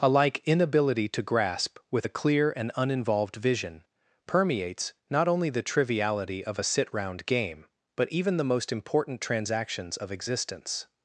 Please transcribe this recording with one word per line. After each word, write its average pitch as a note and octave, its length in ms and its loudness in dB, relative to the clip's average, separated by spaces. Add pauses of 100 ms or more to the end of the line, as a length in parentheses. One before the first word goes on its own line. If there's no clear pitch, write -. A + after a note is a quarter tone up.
A C3+ 80 6
like C#3 360 4
inability C#3+ 640 4
to - 120 -4
grasp G2+ 560 0 (140)
with A#2+ 160 0
a - 40 -2
clear D3 460 2
and A#2 220 -4
uninvolved A#2 600 0
vision, G#2 480 -2 (420)
permeates B2 680 0 (180)
not D#3 180 2
only F3 220 2
the B2 100 0
triviality G#2 840 0
of G#2 140 -4
a G2+ 40 -2
sit - 300 0
round F#2+ 340 -4
game F#2 400 -2 (320)
but B2+ 140 0
even F3+ 240 0
the D3+ 80 0
most B2 260 0
important B2+ 500 -2
transactions A2 760 -4
of G2+ 180 -8
existence. - 760 -6 (180)